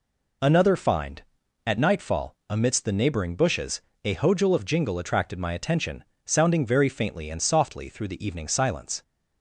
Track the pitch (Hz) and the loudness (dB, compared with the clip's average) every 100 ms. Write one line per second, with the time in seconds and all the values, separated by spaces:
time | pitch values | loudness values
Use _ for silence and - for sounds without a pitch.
0 | _ _ _ _ 139 165 190 180 - 85 | _ _ _ _ 4 6 4 2 2 0
1 | 71 73 - _ _ _ - 104 156 202 | -2 -12 -20 _ _ _ -2 2 2 2
2 | - 85 65 _ _ 107 120 - - 101 | 0 -2 -2 _ _ 0 0 0 -2 0
3 | 135 117 87 87 170 - 69 - _ _ | 0 0 -4 0 0 0 -6 -10 _ _
4 | 104 92 156 190 196 175 95 160 131 87 | -4 0 2 2 2 0 0 -2 0 -4
5 | 85 107 87 87 87 85 - 165 - 65 | -2 -2 -2 -4 -4 -4 -2 -2 -2 -10
6 | _ _ - - 165 170 110 123 139 - | _ _ -2 2 4 4 2 4 2 0
7 | 110 85 78 80 - 160 - - 69 - | -4 -4 -8 -4 0 2 0 -4 -12 -8
8 | 104 85 101 85 76 - 131 76 - - | -8 -6 -6 -6 -4 -2 -2 -2 -8 -10
9 | _ _ _ _ | _ _ _ _